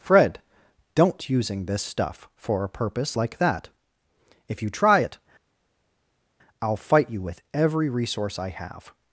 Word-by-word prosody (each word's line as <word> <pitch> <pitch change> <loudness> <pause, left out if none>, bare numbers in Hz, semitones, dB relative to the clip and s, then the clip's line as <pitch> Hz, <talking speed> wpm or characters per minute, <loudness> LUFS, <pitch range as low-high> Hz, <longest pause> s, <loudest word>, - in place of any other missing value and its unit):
Fred, - - +6 0.6
don't 165 -1 +4
using 105 -8 -1
this 100 0 -2
stuff - - -5
for 95 - -2
a 100 - -4
purpose 120 +5 -3
like 115 +1 -2
that. - - +1 0.8
If - - -8
you 105 - -2
try 205 - +6
it, - - -3 1.4
I'll 110 -1 0
fight 150 +7 +4
you 110 -4 -7
with 85 -1 -9
every 155 +1 +2
resource 115 -5 -3
I 95 +1 -5
have." 90 - -13
115 Hz, 145 wpm, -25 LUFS, 100-150 Hz, 1.4 s, Fred